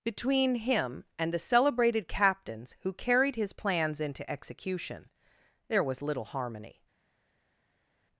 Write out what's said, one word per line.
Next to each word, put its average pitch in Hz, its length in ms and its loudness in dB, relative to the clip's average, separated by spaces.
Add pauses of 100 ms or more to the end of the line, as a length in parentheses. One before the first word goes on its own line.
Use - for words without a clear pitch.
Between 262 520 2
him 180 500 0 (140)
and 165 120 2
the 165 80 0
celebrated 240 680 4
captains 147 760 0
who 190 100 -2
carried 254 440 2
his 214 180 -2
plans 160 480 0
into 147 280 -6
execution 156 800 -6 (580)
there 214 160 2
was 131 180 -2
little 143 240 -2
harmony. 117 560 -8 (1400)